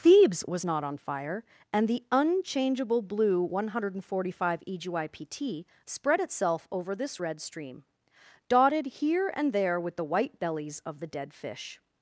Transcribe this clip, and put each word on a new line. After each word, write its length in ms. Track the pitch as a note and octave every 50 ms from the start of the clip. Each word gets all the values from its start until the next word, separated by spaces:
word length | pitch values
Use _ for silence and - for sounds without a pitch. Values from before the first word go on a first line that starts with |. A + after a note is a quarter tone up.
Thebes 420 | - E4 F#4 G#4 G4+ A#3+ F3 - -
was 180 | - F3 F3 F#3
not 180 | F3 D#3+ D3+
on 140 | D3 C#3+ D3
fire, 480 | C#3+ _ - C#3+ C#3 C#3+ D3 F3 A3 - _ _ _ _ _ -
and 120 | G#3 A3
the 180 | G#3+ A#3 B3 - _
unchangeable 920 | B3+ C4 D4 D#4+ F4+ F#4+ F#4 - - C#4 C4 C4 C4+ A#3+ C4+ G#3 A#3 A#3+
blue 400 | G#3 F3+ G#3 G#3 A3 G#3 F#3 F3
one 260 | F3+ F3 F3+ G3 G#3+
hundred 340 | A3 G3 A#3+ G3+ G3+ F#3 G3
forty 340 | - - G3 F#3+ F#3 F#3 F3
five 280 | _ F#3 F3 E3+ D#3+ -
EGYPT 1000 | - F#3+ F3+ D#3+ F#3 E3+ E3 D#3 D#3 - - D#3 _ - - C#4+ C4 F3+ D3+ F3 _ _ _ _
spread 380 | - - - - C4+ D#4 F#4
itself 440 | F#4 - - - G3+ F3 E3 E3 - _
over 240 | - F#3 F3 F#3 G3
this 240 | F#3+ C4 C#4+ -
red 240 | - F3 E3 D#3+ D#3
stream 400 | - - - E3 D3+ C3 B2 - - _ _ _ _ _ _ _ - - - _ _
dotted 380 | _ B3 B3 C4 C#4 D4+ D#4 C4+
here 460 | C4+ - - D4 D4+ E4 F4+ G4 G4 -
and 160 | - D4 D4
there 280 | - G3+ G3 F3+ F3 F3
with 160 | E3+ F3 -
the 80 | - E3
white 340 | C#3+ E3 G3 B3+ - _
bellies 440 | _ F3+ E3+ D#3+ D#3 D3+ D3 D3 - _
of 140 | E3 D3+ C#3+
the 80 | E3+
dead 260 | D#3 - D3 C#3 C#3+ -
fish. 460 | - - B2+ G#2 - - - - - _ _ _ _